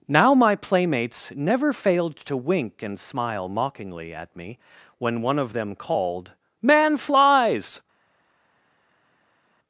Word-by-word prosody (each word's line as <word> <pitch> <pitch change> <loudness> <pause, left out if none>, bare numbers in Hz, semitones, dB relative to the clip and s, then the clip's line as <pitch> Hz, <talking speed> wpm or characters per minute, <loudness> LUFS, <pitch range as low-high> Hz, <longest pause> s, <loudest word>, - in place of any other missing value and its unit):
Now 230 - +6
my 235 -6 +5
playmates 160 - -2
never 250 - 0
failed 175 - -1
to 140 - -8
wink 135 - -3
and 100 -3 -9
smile 115 -5 -6
mockingly 95 -6 -7
at 85 +1 -15
me 95 +8 -15 0.4
when 120 -1 -3
one 135 +5 -1
of 130 -6 -4
them 110 -4 -6
called 90 +2 -5 0.3
"Man 300 +3 +5
flies!" 275 -4 +3
135 Hz, 120 wpm, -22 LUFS, -, 0.4 s, Now